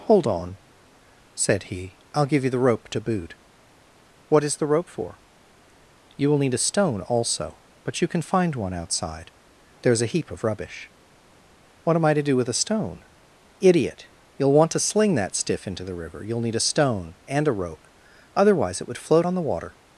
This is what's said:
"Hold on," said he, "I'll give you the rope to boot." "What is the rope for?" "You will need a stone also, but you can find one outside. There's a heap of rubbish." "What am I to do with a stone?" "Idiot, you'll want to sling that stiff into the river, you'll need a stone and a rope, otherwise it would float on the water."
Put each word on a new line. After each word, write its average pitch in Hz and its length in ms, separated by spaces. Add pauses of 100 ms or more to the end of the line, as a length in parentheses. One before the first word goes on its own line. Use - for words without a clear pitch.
"Hold 196 200
on," 90 320 (760)
said - 340
he, 92 300 (160)
"I'll 147 100
give 135 180
you 131 60
the 123 160
rope 117 240
to 113 120
boot." 104 340 (920)
"What 151 140
is 147 140
the - 80
rope 151 240
for?" - 320 (960)
"You 143 160
will 147 80
need 135 160
a - 120
stone 135 360
also, - 580 (220)
but - 180
you 175 60
can 170 160
find 180 320
one 95 180
outside. 82 580 (520)
There's 117 180
a 120 80
heap - 220
of 87 120
rubbish." - 480 (920)
"What 165 120
am 165 80
I 156 120
to 147 80
do 143 120
with 123 140
a - 140
stone?" 151 420 (540)
"Idiot, 175 500 (300)
you'll 139 140
want 156 180
to 156 80
sling 208 360
that 95 200
stiff - 320
into 92 160
the 92 100
river, 82 300
you'll 117 180
need 117 140
a 110 140
stone 104 460 (120)
and 147 200
a 135 60
rope, 87 340 (480)
otherwise 160 460
it - 60
would - 160
float 170 240
on 180 100
the 170 140
water." 85 300 (200)